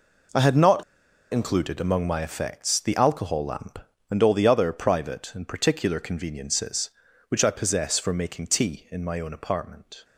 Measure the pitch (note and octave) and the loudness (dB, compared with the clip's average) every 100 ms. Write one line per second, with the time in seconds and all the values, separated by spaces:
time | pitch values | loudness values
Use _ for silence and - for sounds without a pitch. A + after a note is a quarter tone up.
0 | _ _ _ C3 C#3 C3+ F3 - - _ | _ _ _ 2 4 6 6 4 -2 _
1 | _ _ _ B2 - F#2+ D#2+ D2+ F2+ F#2 | _ _ _ -2 2 0 0 -2 0 0
2 | F2 E2 D#2+ - D#2+ - - - - - | 0 -2 -4 -6 -6 -6 -4 -2 0 2
3 | B2+ D3+ F#2+ D#2 C#2+ B1 - - - _ | 2 2 -4 -4 -4 -8 -12 -16 -20 _
4 | _ G2+ A2 G2+ G#2 A#2+ E2+ - - E2+ | _ 4 4 6 4 4 2 0 0 0
5 | C#2+ B1+ - F#2 F2 - - D3+ G2+ D#2+ | -2 -10 -10 -12 -10 0 0 0 -2 -2
6 | - E2+ E2+ D2 C#2 - - - - _ | -4 -6 -6 -8 -6 -6 -4 -8 -8 _
7 | _ _ _ A2 A2+ - F#2+ F#2+ D#2 - | _ _ _ 2 2 2 -2 -2 -2 -2
8 | - F2 E2+ - E2+ - A2 C#2+ _ F2 | -2 -2 -4 -6 -4 0 0 -2 _ -6
9 | F2 E2+ D#2+ D#2 - F2+ - - _ - | -4 -4 -6 -10 -4 -4 -4 -18 _ -20
10 | _ | _